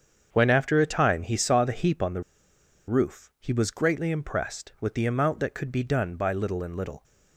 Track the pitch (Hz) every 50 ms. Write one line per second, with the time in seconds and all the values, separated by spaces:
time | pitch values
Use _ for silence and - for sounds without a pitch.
0 | _ _ _ _ _ _ _ 113 117 123 123 135 135 - 156 151 156 151 - -
1 | 151 117 90 80 82 - 117 107 - - 127 123 123 131 117 - - 175 160 _
2 | 101 90 90 90 87 _ _ _ _ _ _ _ _ _ _ _ _ - 113 131
3 | 107 - - - - _ _ _ - - 123 117 113 - - - 151 165 165 -
4 | 165 165 160 151 147 - - 95 64 - - - - - - _ - 107 - 117
5 | 117 120 120 127 143 156 - - - - _ - 147 127 123 127 127 123 143 131
6 | 107 87 87 85 98 95 95 95 104 98 95 90 87 85 87 90 95 90 - -
7 | _ _ _ _ _ _ _